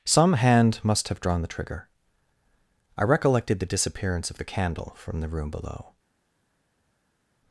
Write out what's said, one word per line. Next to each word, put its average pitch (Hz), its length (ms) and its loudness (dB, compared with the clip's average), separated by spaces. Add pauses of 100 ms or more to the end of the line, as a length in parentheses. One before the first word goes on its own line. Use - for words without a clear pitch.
Some 185 280 4
hand 117 500 4
must 107 260 0
have 98 100 -6
drawn 87 220 0
the 101 60 -6
trigger. - 400 -10 (1080)
I 101 60 0
recollected 123 560 2
the 95 60 -2
disappearance 92 640 -4
of - 80 -12
the - 60 -10
candle - 540 -4
from - 240 -8
the 80 80 -6
room 78 200 -6
below. - 440 -12 (1600)